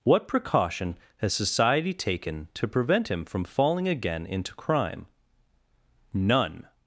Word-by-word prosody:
What - - +5
precaution 90 -1 0 0.2
has 105 -3 0
society 115 - +3
taken 85 - -4
to 120 - -2
prevent 165 - +2
him 85 -2 -3
from 95 -3 -4
falling 155 - +1
again 85 - -2
into 95 0 -5
crime? - - -2 1.1
None! 110 +7 +2
105 Hz, 120 wpm, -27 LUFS, 90-140 Hz, 1.1 s, What